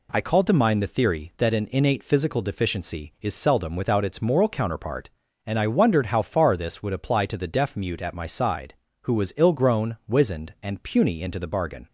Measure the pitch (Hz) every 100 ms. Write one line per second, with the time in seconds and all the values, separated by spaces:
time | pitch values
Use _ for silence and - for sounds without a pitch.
0 | _ 110 - 180 190 170 113 107 101 -
1 | 117 82 76 - 117 107 104 135 143 131
2 | - 143 151 123 98 - 113 98 - 80
3 | 76 _ 104 - 151 127 82 87 98 104
4 | 101 - 110 143 214 - 101 80 80 65
5 | - _ _ _ - 110 110 127 226 165
6 | 107 117 101 160 151 90 82 - 104 95
7 | - 113 101 95 87 123 143 - 92 85
8 | 87 85 82 - 120 80 67 - _ _
9 | - 113 98 - 175 147 127 113 110 113
10 | - 123 147 80 80 - 101 101 - 240
11 | 165 82 87 87 85 98 85 65 64